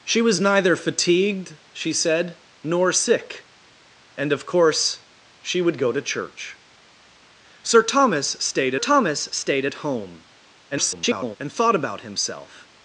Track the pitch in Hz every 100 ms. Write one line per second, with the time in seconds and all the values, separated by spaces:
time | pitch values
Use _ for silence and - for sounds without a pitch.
0 | - 226 233 180 202 196 185 160 170 -
1 | - 175 202 196 170 151 - - 165 151
2 | 170 160 175 - _ _ 147 175 180 -
3 | - 175 - - - _ - _ _ -
4 | _ - 143 139 - 180 160 147 - -
5 | - _ - _ - 180 170 143 127 127
6 | - 120 85 - - - _ - - _
7 | _ _ _ - - - - 233 226 262
8 | 262 151 135 - - 165 131 135 247 285
9 | 185 143 - - - 139 135 - 151 123
10 | 95 82 - - _ - _ 143 - 180
11 | 233 214 120 104 143 - 233 196 127 98
12 | 110 98 - 78 71 - - _